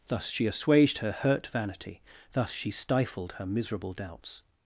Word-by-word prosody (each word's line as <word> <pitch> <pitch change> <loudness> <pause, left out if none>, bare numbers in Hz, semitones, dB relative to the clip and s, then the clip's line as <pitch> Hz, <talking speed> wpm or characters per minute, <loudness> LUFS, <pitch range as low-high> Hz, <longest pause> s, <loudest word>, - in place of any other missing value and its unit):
Thus - - -3
she 115 - 0
assuaged 145 +5 +5
her 110 -2 -2
hurt 135 +5 +1
vanity 105 -6 -6 0.3
thus - - -1
she - - -4
stifled 110 -9 -2
her 100 - -9
miserable 105 -1 -4
doubts. 90 -3 -11
105 Hz, 155 wpm, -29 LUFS, 95-130 Hz, 0.3 s, assuaged